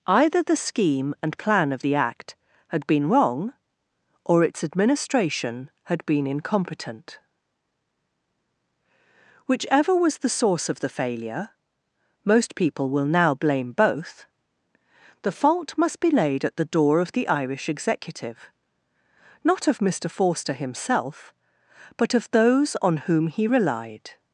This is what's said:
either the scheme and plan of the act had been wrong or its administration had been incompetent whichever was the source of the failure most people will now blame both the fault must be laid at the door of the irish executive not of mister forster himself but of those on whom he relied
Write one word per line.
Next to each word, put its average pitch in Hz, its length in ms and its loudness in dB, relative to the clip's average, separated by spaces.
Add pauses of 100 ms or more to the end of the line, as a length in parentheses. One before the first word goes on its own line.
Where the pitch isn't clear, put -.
either 294 340 4
the - 140 0
scheme 143 640 0
and 156 160 -4
plan 180 380 0
of 127 100 -6
the 143 140 0
act 123 420 -2 (320)
had 156 180 -4
been 147 220 0
wrong 196 460 0 (720)
or 170 180 4
its - 180 -4
administration 175 1080 -2 (140)
had 170 200 -4
been 147 220 0
incompetent 143 920 -6 (2250)
whichever 285 480 2
was 349 240 2
the 254 100 -2
source 196 400 0
of 156 120 -6
the 139 100 -4
failure 120 580 -6 (760)
most 220 300 2
people 139 360 -2
will 143 160 0
now 165 260 4
blame 135 400 -2
both - 540 0 (960)
the 196 100 -2
fault - 460 0
must 330 200 0
be 339 120 2
laid 156 340 2
at - 120 -4
the 156 120 -4
door 151 320 2
of 175 120 -4
the 247 140 -2
irish 135 400 -2
executive - 840 -8 (920)
not 349 240 0
of 277 140 0
mister 185 300 -2
forster - 420 -2
himself 135 800 -4 (640)
but - 160 0
of - 200 -2
those 247 500 4
on 165 160 2
whom 165 300 0
he 220 180 -2
relied 123 680 -2 (180)